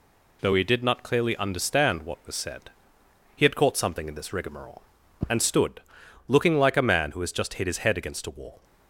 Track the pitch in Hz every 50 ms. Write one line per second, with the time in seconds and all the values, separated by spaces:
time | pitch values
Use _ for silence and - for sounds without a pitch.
0 | _ _ _ _ _ _ _ _ - 98 95 95 92 95 120 120 120 123 120 -
1 | - - 127 120 120 117 113 - 101 101 95 - - - - 139 147 131 92 85
2 | 80 82 76 _ _ - - - - - 65 67 _ - _ _ _ _ _ _
3 | _ _ _ _ _ _ _ - 147 139 - - 147 131 - - - 98 82 -
4 | 80 78 73 76 - - - 92 - - - 143 139 123 - - - _ _ _
5 | _ _ _ _ - - 123 113 - - - 156 104 - - - _ _ - -
6 | - - - - _ - 120 - - 175 160 147 135 135 - 143 131 113 92 82
7 | 78 73 - 90 87 82 - - 98 - - - 95 90 85 - - 113 101 90
8 | - 80 - - - - - 73 65 - - - _ _ _ _ _